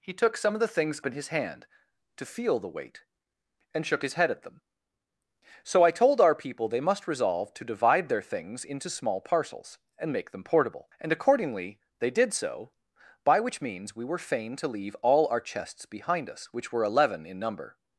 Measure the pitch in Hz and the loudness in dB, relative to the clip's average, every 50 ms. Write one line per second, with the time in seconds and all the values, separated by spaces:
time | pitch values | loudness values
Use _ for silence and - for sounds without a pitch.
0 | _ 190 185 - 233 226 226 - - 208 208 214 233 214 - 170 156 156 147 - | _ -12 -2 2 2 2 2 2 0 0 2 2 -2 0 0 0 0 0 -2 -4
1 | - 143 120 143 143 - 165 156 - 87 - 123 - _ _ _ _ _ _ _ | -6 -6 -6 -6 -8 -4 -4 -4 -2 -4 -8 -12 -18 _ _ _ _ _ _ _
2 | _ _ _ - 135 - - - 240 226 151 113 92 90 76 78 69 - _ - | _ _ _ -14 -14 -12 -10 -4 0 0 0 0 -2 -6 -8 -10 -10 -10 _ -20
3 | _ _ _ _ _ _ _ _ _ _ _ _ _ _ - 156 160 - 156 147 | _ _ _ _ _ _ _ _ _ _ _ _ _ _ -8 -6 -2 -2 -2 -2
4 | - 131 - 170 175 143 110 - - - - - _ _ _ _ _ _ _ _ | -2 -6 0 0 0 0 0 -6 -8 -20 -20 -20 _ _ _ _ _ _ _ _
5 | _ _ _ _ _ _ _ _ _ _ - - _ - - 185 170 170 165 - | _ _ _ _ _ _ _ _ _ _ -20 -20 _ 2 6 6 6 6 6 6
6 | 233 269 285 233 202 165 147 - - 135 120 - 113 107 113 123 143 180 202 196 | 4 4 8 8 6 6 6 2 -4 -10 -4 -4 -2 0 0 0 2 0 0 0
7 | - - 151 127 120 95 87 87 101 - _ - 107 117 110 98 117 117 139 185 | -2 -6 -2 0 2 0 2 0 -4 -6 _ -12 -8 -8 -2 2 4 6 6 4
8 | 180 135 123 104 - - - 92 80 92 113 131 - - 143 139 - 180 - - | 2 0 -2 -2 -2 -4 -6 -6 -6 -8 -12 -12 -10 -10 -10 -8 -8 -8 -10 -4
9 | - 110 95 95 _ - 175 165 147 - - - - - - _ _ _ _ - | -4 -2 -4 -4 _ 0 0 0 0 -2 -10 -16 -16 -20 -20 _ _ _ _ -8
10 | - 160 131 101 - - - 95 92 - - 160 135 113 - - - _ _ _ | -6 -4 -4 -4 -4 -6 -14 -16 -4 2 2 2 2 2 -8 -12 -20 _ _ _
11 | - 160 160 - - 277 277 247 202 143 113 95 90 95 101 _ _ _ _ _ | -2 -2 -2 2 4 4 4 4 2 -4 -4 -6 -8 -10 -12 _ _ _ _ _
12 | 117 127 127 214 254 220 - - 107 76 60 71 107 - _ _ _ _ _ _ | -4 0 2 2 2 2 0 -4 -4 -4 -6 -8 -12 -16 _ _ _ _ _ _
13 | - - _ _ _ 143 156 202 226 247 - - 147 123 95 90 101 104 - 117 | -20 -20 _ _ _ 4 4 4 2 -2 -6 -6 -8 -8 -6 -8 -10 -12 -10 -10
14 | 117 131 170 170 - - 143 117 110 113 131 - - 147 113 101 98 101 101 - | -6 -6 -6 -6 -4 -4 -4 -4 -2 -6 -8 -6 -6 -6 -4 -6 -8 -8 -8 0
15 | - 120 139 151 156 - 117 117 - - - 104 85 - - - - _ - 101 | 4 4 6 6 4 2 0 -2 -2 -4 -8 -8 -8 -8 -12 -18 -16 _ -14 -10
16 | - - 175 175 131 90 - - - - - 120 - - - 117 110 104 110 139 | -4 -4 -4 -4 -4 -10 -12 -14 -18 -10 -10 -10 -8 -4 -2 0 0 2 4 4
17 | 147 120 98 80 78 82 92 92 107 113 104 82 69 - _ _ _ _ _ | 4 4 2 -8 -10 -12 -10 -6 -6 -6 -6 -6 -12 -16 _ _ _ _ _